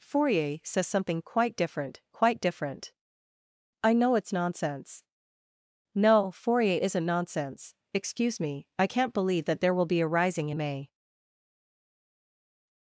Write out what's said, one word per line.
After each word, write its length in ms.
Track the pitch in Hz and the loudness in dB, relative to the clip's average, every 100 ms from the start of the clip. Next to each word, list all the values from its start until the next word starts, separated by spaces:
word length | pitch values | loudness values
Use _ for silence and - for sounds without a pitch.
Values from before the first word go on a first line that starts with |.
"Fourier 560 | - 285 294 185 147 151 | -2 0 2 2 0 -4
says 240 | - 196 180 | -4 -2 0
something 340 | 196 190 165 | -2 -2 -4
quite 340 | - 226 233 | -2 -2 -2
different, 460 | - 170 - 139 - _ | -2 -4 -2 -8 -10 _
quite 300 | - 226 240 | 0 0 2
different." 500 | 180 - 143 135 - _ _ _ _ _ _ _ _ _ | -4 -2 -8 -8 -16 _ _ _ _ _ _ _ _ _
"I 100 | 226 | 2
know 220 | 233 247 | 4 4
it's 180 | 233 - | 2 0
nonsense." 720 | 185 175 170 156 139 - - _ _ _ _ _ _ _ _ _ | -2 -2 -2 -4 -6 -12 -16 _ _ _ _ _ _ _ _ _
"No, 380 | 196 214 220 190 | 2 6 6 4
Fourier 480 | - - 240 214 180 | -4 0 2 2 2
isn't 260 | 196 185 | 0 0
nonsense... 720 | 165 175 175 165 139 - - _ _ | 0 -2 -2 -4 -6 -8 -14 _ _
Excuse 460 | 196 - - 240 - | -6 -6 -2 -2 -2
me, 280 | 156 143 - - | -6 -6 -10 -2
I 80 | |
can't 280 | 190 247 254 | 0 0 0
believe 340 | 214 185 180 156 | 0 0 0 0
that 120 | 156 | 0
there 160 | 180 | 2
will 120 | 180 170 | 2 2
be 120 | 175 | 2
a 80 | 160 | 2
rising 440 | 170 185 175 151 | 2 0 0 -4
in 120 | 151 | -4
May." 320 | 147 139 139 _ _ _ _ _ _ _ _ _ _ _ _ _ _ _ _ _ _ _ | -4 -6 -10 _ _ _ _ _ _ _ _ _ _ _ _ _ _ _ _ _ _ _